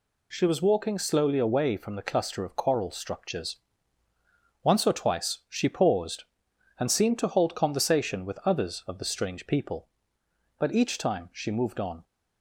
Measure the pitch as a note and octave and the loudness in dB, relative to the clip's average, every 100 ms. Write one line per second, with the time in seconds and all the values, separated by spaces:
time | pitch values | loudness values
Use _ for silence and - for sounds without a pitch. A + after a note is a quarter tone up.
0 | _ _ _ - F3 D#3 F#3 G#3 A3 G3+ | _ _ _ 0 2 4 2 2 0 -4
1 | - D3+ D3 C#3 A2+ B2+ D3+ G2 - G2+ | 0 2 4 2 2 2 2 -2 -6 -8
2 | - B2+ - - F#2 - - B2+ F2+ - | -2 -2 -2 -6 -6 -2 0 0 -2 -6
3 | - F2+ - F2 D#2+ - _ _ _ _ | -8 -8 -6 -8 -8 -12 _ _ _ _
4 | _ _ _ _ _ _ - G#3 - - | _ _ _ _ _ _ 4 4 4 2
5 | A2+ E2+ - - _ - C#3 - F3+ G2 | 0 0 -4 -8 _ -2 -2 4 4 4
6 | E2 - - _ _ _ _ - B2 - | -2 -10 -14 _ _ _ _ -6 -2 2
7 | A3 A#3 G3 F#3+ E3 - D3+ C#3+ - D#3+ | 2 2 0 2 2 2 -2 0 2 2
8 | B2+ G2 F#2 - F#3+ E3+ F2+ - - F#2 | 0 -6 -6 -2 0 0 -2 -6 -10 -8
9 | - - G2 F2+ - - - G2 _ _ | -8 -4 -4 -6 -2 -2 -2 -10 _ _
10 | _ _ _ _ _ _ D3 A3+ A#3+ - | _ _ _ _ _ _ 0 2 0 0
11 | B2+ F#2+ F2+ - - G#2+ A#2+ - F#2+ E2 | -2 -4 -10 -8 -4 -2 -2 -2 -6 -6
12 | _ _ _ _ | _ _ _ _